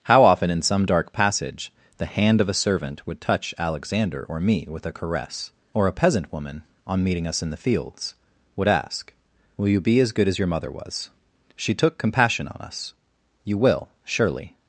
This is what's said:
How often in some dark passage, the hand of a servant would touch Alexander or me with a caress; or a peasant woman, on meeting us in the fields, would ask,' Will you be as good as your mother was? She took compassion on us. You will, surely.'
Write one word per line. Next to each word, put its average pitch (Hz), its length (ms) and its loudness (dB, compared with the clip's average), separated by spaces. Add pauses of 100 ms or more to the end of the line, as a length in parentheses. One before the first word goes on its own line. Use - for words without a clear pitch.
How 127 180 8
often 92 260 6
in 85 140 -2
some 98 240 0
dark 85 260 0
passage, 101 580 -4 (280)
the 82 80 -6
hand 107 340 2
of 95 80 2
a 95 60 -4
servant 73 500 -4
would 80 160 -10
touch - 380 -4
Alexander 82 720 -4
or 80 100 -8
me 98 260 0
with 80 200 -12
a 82 80 -6
caress; 82 580 -8 (220)
or 101 140 2
a 90 120 -4
peasant 135 320 0
woman, 73 300 -10 (260)
on 95 160 0
meeting 87 240 0
us - 140 -6
in 82 80 -4
the 76 140 -10
fields, - 520 -4 (400)
would 98 140 2
ask,' - 420 -2 (460)
Will 101 100 0
you 101 140 4
be 113 180 4
as 117 140 2
good 98 160 2
as 92 80 -2
your 95 100 0
mother 78 240 -4
was? - 380 -12 (440)
She - 200 -4
took 160 240 0
compassion 117 500 2
on - 140 -14
us. - 320 -14 (500)
You 104 140 -2
will, 104 320 2 (160)
surely.' - 500 -2 (140)